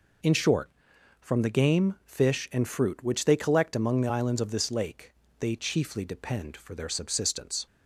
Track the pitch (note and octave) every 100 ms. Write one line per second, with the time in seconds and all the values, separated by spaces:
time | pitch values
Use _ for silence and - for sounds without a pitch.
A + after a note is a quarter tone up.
0 | _ _ D#3 D#3 - G#2 - _ _ _
1 | _ _ - A#2+ A2+ A2 C#3+ E3 F#3+ F#3+
2 | _ - C3 C#3 - B2+ A#2 - A2+ -
3 | B2 B2 - D3+ - D#3+ D#3+ A#2 A2+ B2+
4 | B2 A#2+ B2 A#2+ G#2+ G#2+ - A#2 F#2 -
5 | - _ _ _ A#2 A2+ - E3 D3 G#2+
6 | F#2 F#2 - A#2+ D2+ - - F2 D#2+ -
7 | - - G2 - - - - _